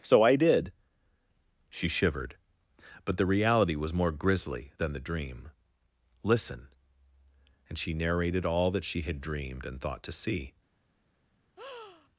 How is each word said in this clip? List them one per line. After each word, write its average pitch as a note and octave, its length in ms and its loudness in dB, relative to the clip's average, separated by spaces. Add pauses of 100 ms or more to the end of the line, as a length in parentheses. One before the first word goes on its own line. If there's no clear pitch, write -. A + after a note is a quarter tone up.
'So A2 220 6
I B2 120 8
did!' C3+ 380 2 (960)
she - 180 -6
shivered. D2 500 -2 (680)
'But F#2 120 -2
the G2 80 4
reality G2+ 500 4
was D#2 180 -4
more F2 180 0
grisly D2 640 -2
than D#2 160 -4
the C2+ 60 -8
dream. C2 520 -8 (720)
Listen!' D#2+ 460 0 (1000)
And D#2+ 100 -8
she - 160 -4
narrated F2 520 0
all F2 260 2
that F#2 140 -2
she - 160 -4
had D2+ 200 -6
dreamed C#2 440 -8
and C2+ 140 -10
thought C#2 260 -8
to - 80 -6
see. D2+ 420 -4 (1600)